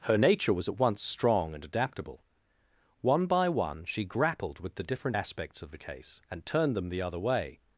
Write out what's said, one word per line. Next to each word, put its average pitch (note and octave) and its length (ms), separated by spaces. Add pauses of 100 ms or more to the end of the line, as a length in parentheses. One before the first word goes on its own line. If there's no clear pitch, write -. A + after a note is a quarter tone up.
Her A2 120
nature C3 360
was F2+ 140
at G2+ 120
once A#2 240
strong F#2+ 500
and D2 100
adaptable. D#2 580 (800)
One D#3 260
by F3+ 220
one E2+ 360
she - 180
grappled G#2 560
with F#2 160
the - 80
different B2+ 340
aspects - 460
of D2+ 100
the - 60
case, - 440 (100)
and E2+ 140
turned D3 320
them F2+ 120
the F2+ 120
other F2 180
way. G2 400 (200)